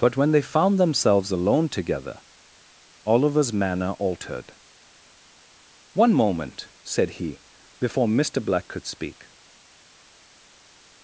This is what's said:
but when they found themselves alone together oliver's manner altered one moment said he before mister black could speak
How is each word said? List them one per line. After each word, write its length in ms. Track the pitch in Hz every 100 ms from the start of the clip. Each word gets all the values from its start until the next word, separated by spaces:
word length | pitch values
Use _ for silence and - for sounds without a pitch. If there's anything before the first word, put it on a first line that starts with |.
but 160 | 117 123
when 140 | 143
they 100 | 151
found 380 | 135 151 190 190
themselves 520 | 175 143 117 101 98
alone 380 | 90 90 135 160
together 520 | - 85 73 65 - - - - - - - - -
oliver's 480 | 107 120 147 147 127
manner 380 | 107 95 90 92 -
altered 560 | 98 87 - 64 - - - - - - - - - _ - - - - _
one 200 | 180 233
moment 560 | 156 107 85 69 - - -
said 340 | - - 90 -
he 220 | 85 67 _ - - -
before 260 | 123 - 117
mister 320 | 113 156 139
black 300 | 107 90 -
could 180 | 92 -
speak 420 | - 76 - - - _ - _ _ _ - _ _ _ _ _ _ - - - _